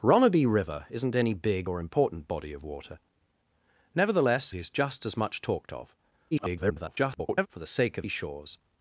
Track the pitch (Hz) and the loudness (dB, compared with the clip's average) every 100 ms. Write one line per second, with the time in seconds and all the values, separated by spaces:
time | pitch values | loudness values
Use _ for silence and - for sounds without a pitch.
0 | 110 208 254 175 127 107 87 73 - 117 | 8 8 8 6 4 2 0 -8 -8 -4
1 | 127 123 117 98 107 92 92 90 85 - | 0 2 0 0 0 0 -2 -4 -2 2
2 | 135 82 71 82 76 71 76 71 - - | 2 0 -6 -6 -6 -10 -10 -10 -12 -18
3 | _ _ _ _ _ _ _ _ _ 160 | _ _ _ _ _ _ _ _ _ 0
4 | 202 190 131 127 - 92 85 - 139 - | 2 4 4 2 0 -8 -6 -2 -2 -2
5 | 110 113 107 - - 90 - 62 - _ | -6 -2 -2 -2 -2 -4 -4 -12 -12 _
6 | _ _ _ 156 - 90 95 80 82 - | _ _ _ -2 -2 -2 -2 -2 -10 -2
7 | 135 127 - - 196 90 80 - 120 - | -2 -2 -2 -2 -2 -8 -4 0 0 0
8 | 78 - 80 71 73 - _ _ | -6 -6 -6 -8 -12 -18 _ _